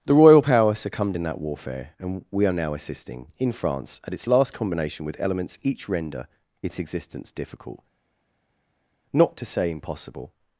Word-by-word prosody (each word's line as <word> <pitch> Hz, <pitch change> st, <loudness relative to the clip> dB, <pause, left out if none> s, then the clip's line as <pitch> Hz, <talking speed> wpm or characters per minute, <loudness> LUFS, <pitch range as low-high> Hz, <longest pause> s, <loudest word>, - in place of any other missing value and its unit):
The 140 Hz, -, +5 dB
royal 155 Hz, 0 st, +12 dB
power 115 Hz, -7 st, +4 dB
succumbed 100 Hz, -3 st, -3 dB
in 85 Hz, -, -4 dB
that 80 Hz, +2 st, -5 dB
warfare, 75 Hz, -2 st, -8 dB
and 95 Hz, 0 st, -7 dB
we 100 Hz, +1 st, +2 dB
are 95 Hz, -, +2 dB
now 80 Hz, -4 st, -3 dB
assisting, 60 Hz, -3 st, -9 dB
in 130 Hz, -1 st, 0 dB
France, 70 Hz, -, -4 dB
at -, -, -9 dB
its -, -, -8 dB
last 130 Hz, +2 st, +4 dB
combination 85 Hz, -7 st, -4 dB
with 75 Hz, -, -8 dB
elements 90 Hz, -2 st, -3 dB
each 135 Hz, -, -3 dB
render 80 Hz, -7 st, -5 dB, 0.3 s
its -, -, -5 dB
existence -, -, -8 dB
difficult, -, -, -12 dB, 1.3 s
not -, -, +4 dB
to -, -, -9 dB
say 85 Hz, -1 st, 0 dB
impossible. 75 Hz, -, -10 dB
90 Hz, 165 wpm, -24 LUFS, 75-110 Hz, 1.3 s, royal